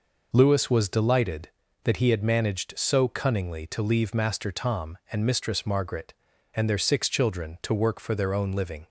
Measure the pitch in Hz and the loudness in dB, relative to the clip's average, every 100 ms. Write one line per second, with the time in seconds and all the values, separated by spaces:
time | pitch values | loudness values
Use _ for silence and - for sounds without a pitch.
0 | _ _ _ 120 139 143 - 117 101 110 | _ _ _ 6 6 6 4 2 2 0
1 | 113 127 101 80 - _ _ _ - 107 | 2 2 0 -6 -12 _ _ _ -2 2
2 | 123 113 110 117 110 95 - - - 139 | 2 4 2 2 0 -2 -8 -6 0 2
3 | 127 - 139 107 90 82 80 - 104 117 | 2 0 0 0 -2 -8 -8 -4 0 0
4 | 110 113 110 - 104 - 127 101 78 82 | 0 0 -2 -2 -6 -4 -4 -4 -6 -12
5 | _ 104 113 123 - 101 - 101 90 82 | _ -2 0 -2 -2 -4 -2 -2 -2 -8
6 | - _ _ _ _ - 110 101 - 143 | -10 _ _ _ _ -2 0 0 0 0
7 | - - 120 90 80 85 - 107 110 104 | 0 0 0 0 -8 -10 -4 0 0 -2
8 | - 104 95 98 101 95 87 78 80 | -6 -2 0 0 -2 -2 -4 -8 -12